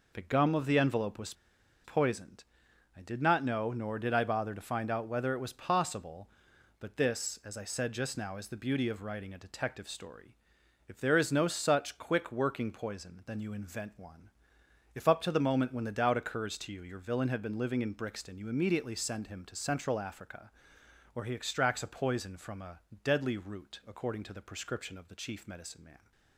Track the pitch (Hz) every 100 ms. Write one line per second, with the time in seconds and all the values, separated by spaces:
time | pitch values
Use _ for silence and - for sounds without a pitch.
0 | _ - 90 135 147 160 135 143 139 117
1 | 107 - 104 - _ _ _ _ - 156
2 | 139 104 95 - - _ _ _ _ -
3 | 90 120 151 170 135 113 110 120 107 110
4 | 120 117 113 110 110 107 - 117 110 113
5 | 110 120 131 131 127 - - 180 170 107
6 | 85 82 101 _ _ _ _ _ 107 -
7 | 131 113 - - 107 104 98 - 120 117
8 | 131 - 101 98 104 117 117 135 120 107
9 | 104 104 98 92 95 - 131 - 98 -
10 | 90 57 - _ _ _ _ _ - -
11 | 131 160 143 139 170 - - 143 - -
12 | - 170 165 120 135 - 113 - 110 98
13 | 90 90 92 107 107 104 95 110 104 -
14 | 87 82 95 _ _ _ _ _ _ -
15 | - 165 175 156 135 131 127 123 113 107
16 | 120 120 - 117 107 - - 95 87 95
17 | 90 120 131 123 107 107 123 123 110 101
18 | 107 - - 92 107 127 185 170 131 110
19 | - 110 104 101 90 - - 147 - 113
20 | 98 - - - - _ - - - -
21 | - 123 110 120 - - 127 - 113 -
22 | 131 123 95 92 - 98 95 85 _ 107
23 | 135 143 131 110 95 101 - - - -
24 | 123 110 101 101 - 98 - 120 - 95
25 | 90 95 - 104 - 87 82 - 82 69
26 | _ _ _